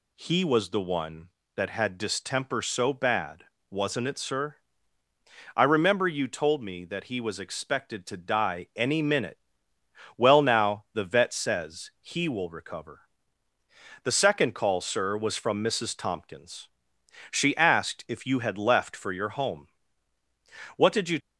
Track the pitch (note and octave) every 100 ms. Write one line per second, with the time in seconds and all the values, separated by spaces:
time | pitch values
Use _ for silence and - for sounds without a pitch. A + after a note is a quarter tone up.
0 | _ _ - F3 F3+ A#2 F#2 G#2 F2+ F2
1 | D#2+ D#2+ F2+ _ _ - F#2+ A2 G#2+ F#2
2 | G2+ - - C3 C3 A#2+ - - B2 C3
3 | C3 A2 D2+ D#2 - _ _ G2 G2 B2
4 | B2 C#3 - C3+ D3 - _ _ _ _
5 | _ _ _ - - - C3+ D#3 F3 G3+
6 | F#3 D3 C3 - D3 D3+ G#2 F2+ F2 G2
7 | - B2 A2+ F#2+ F#2 - - C3+ _ A2
8 | - F#2+ F2 G#2+ G#2 F2 F2 - B2 D#3+
9 | D3 C#3+ F2 - _ _ _ _ _ -
10 | - - B2 D3 C#3 A2+ G#2 G#2 _ A2
11 | F#2 A#2+ A#2+ - B2 F#2+ D#2+ D#2+ - _
12 | - E3 E3+ A2 F2 E2 - E2 D#2 D2+
13 | _ _ _ _ _ _ _ _ - -
14 | C3 - G3 G#3 C#3+ - G#2+ F2+ - A2
15 | F#2+ G#2+ G#2+ - A#2 G#2 A2 - A2+ -
16 | G2+ E2+ _ C2+ - - - _ _ _
17 | _ - - - C#3+ - E3 A#2 - -
18 | - A#2 B2+ C3 A#2 G2 G#2+ A#2 - -
19 | G#2 F#2 G#2 B2 C3 D#2+ - _ _ _
20 | _ _ _ _ _ - - - E3+ G#3
21 | E3+ D#3+ _